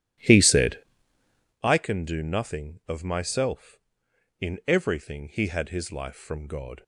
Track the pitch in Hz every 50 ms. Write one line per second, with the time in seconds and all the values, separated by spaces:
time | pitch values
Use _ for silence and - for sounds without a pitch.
0 | _ _ _ _ - - 117 104 92 - - 71 62 57 - - _ _ _ _
1 | _ _ _ _ _ _ _ _ _ _ _ _ - 117 147 165 - - 107 92
2 | 82 76 82 80 78 78 87 104 113 - - 76 73 76 82 92 _ - 82 76
3 | 87 92 87 87 90 - - 131 131 123 85 - - - - _ _ _ _ _
4 | _ _ _ _ _ _ _ _ - 85 90 - _ - 170 185 - - 87 73
5 | - - 73 73 73 73 - - 107 90 80 85 80 - 90 87 80 - - 69
6 | 67 65 - - - - 82 76 73 73 78 73 65 62 60 - -